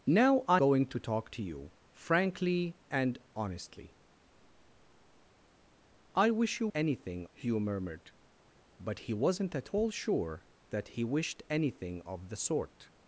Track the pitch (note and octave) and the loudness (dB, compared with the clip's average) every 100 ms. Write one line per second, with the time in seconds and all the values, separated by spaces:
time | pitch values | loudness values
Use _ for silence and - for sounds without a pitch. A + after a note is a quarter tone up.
0 | - F#3 C4 C4+ C4 F3+ C#3 C3+ C3 A#2+ | 4 6 6 4 4 6 6 6 2 -2
1 | - A2 - - F#2+ D2 D2+ _ _ - | -2 -4 -4 -8 -6 -6 -10 _ _ -20
2 | - E3 F#3+ F#3 F3+ F3+ F3 - _ C#3 | 0 2 2 0 0 0 -2 -6 _ 0
3 | C3 B2 - A2 G#2 F2 - - - _ | 0 -2 -10 -6 -4 -6 -10 -16 -18 _
4 | _ _ _ - - - - - - - | _ _ _ -20 -20 -20 -20 -20 -20 -20
5 | - - _ _ - _ _ _ - - | -20 -20 _ _ -20 _ _ _ -20 -20
6 | - - A3 A3 A3+ - A3 D3+ D#3 B2+ | -4 2 4 4 0 0 -2 0 0 0
7 | - F2+ F2 - A#2 A2 G#2 G2+ F2+ D#2+ | -4 -8 -10 -6 -2 0 0 -2 -4 -8
8 | - - - _ _ _ _ - F#2 G#2 | -16 -20 -20 _ _ _ _ -10 -8 -6
9 | - G#2 C#3+ F#3 F#3+ C#3 - G3+ A3+ - | -4 0 0 0 -2 -4 -4 -2 -2 -2
10 | - D#3+ E2 D#2+ - _ _ G#2+ - - | -2 0 -2 -6 -14 _ _ -6 -6 -4
11 | A#2 D3 E3+ - - D3+ D3+ - F2+ F2+ | -2 -2 -4 -10 -4 -2 -2 -2 -8 -8
12 | E2+ F2+ F#2 G#2+ - D#3 D#2 _ - _ | -8 -10 -10 -8 -2 -2 -4 _ -20 _